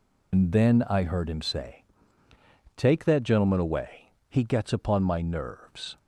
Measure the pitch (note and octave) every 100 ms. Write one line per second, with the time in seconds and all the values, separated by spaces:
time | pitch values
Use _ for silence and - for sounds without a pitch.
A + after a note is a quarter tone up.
0 | _ _ _ F#2+ F#2 A2 A#2 A#2+ - G2
1 | F2 F2 E2+ D#2+ - E2 - - _ _
2 | _ _ _ _ _ _ _ - B2+ D#3+
3 | - D3+ A#2+ A2 G2 F#2+ E2 D2+ - -
4 | _ _ _ C3 A#2 B2 - A2+ - G2+
5 | F#2+ E2+ E2+ E2 B1+ - - - - -